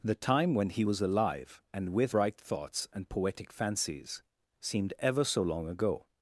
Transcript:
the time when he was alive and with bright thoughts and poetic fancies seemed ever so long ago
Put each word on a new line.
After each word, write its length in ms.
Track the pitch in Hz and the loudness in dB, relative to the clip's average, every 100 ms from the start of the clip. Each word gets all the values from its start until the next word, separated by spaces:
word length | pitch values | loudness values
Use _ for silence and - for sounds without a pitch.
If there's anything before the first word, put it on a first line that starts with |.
the 120 | 107 | 0
time 400 | 107 - 135 175 | 0 2 4 4
when 160 | 117 101 | 2 2
he 120 | 104 | 2
was 200 | 107 98 | 2 2
alive 600 | 95 101 107 71 64 - _ | 2 2 2 -2 -10 -20 _
and 180 | 98 92 | -6 -2
with 220 | 95 131 | 0 2
bright 280 | 107 101 - | 4 2 -2
thoughts 480 | - 90 73 - - | -6 -6 -4 -8 -6
and 160 | 101 92 | -10 -6
poetic 420 | 104 95 - 92 | -2 -2 -4 -14
fancies 720 | - 107 104 - 71 - - _ _ _ _ | -4 -2 -2 -4 -6 -10 -14 _ _ _ _
seemed 320 | - 104 98 - | -4 -2 -2 0
ever 240 | 131 131 | 0 0
so 180 | 143 117 | 0 2
long 280 | 87 82 82 | 0 -2 -4
ago 380 | 87 107 85 _ _ | -2 0 0 _ _